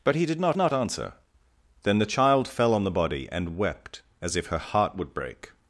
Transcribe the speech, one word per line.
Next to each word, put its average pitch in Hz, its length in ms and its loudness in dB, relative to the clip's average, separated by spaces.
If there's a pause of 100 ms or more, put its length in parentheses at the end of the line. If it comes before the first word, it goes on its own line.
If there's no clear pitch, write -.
But 143 120 2
he 165 100 2
did 156 140 -4
not 175 180 2
not 175 180 2
answer. 117 420 -4 (680)
Then 101 160 4
the 107 80 4
child 131 420 2
fell 117 260 2
on 104 100 2
the 98 60 0
body, 78 400 -2
and 85 260 -6
wept - 460 -6 (180)
as 87 160 -4
if 85 100 -2
her 85 120 -4
heart - 380 0
would 90 160 -6
break. - 380 -10 (200)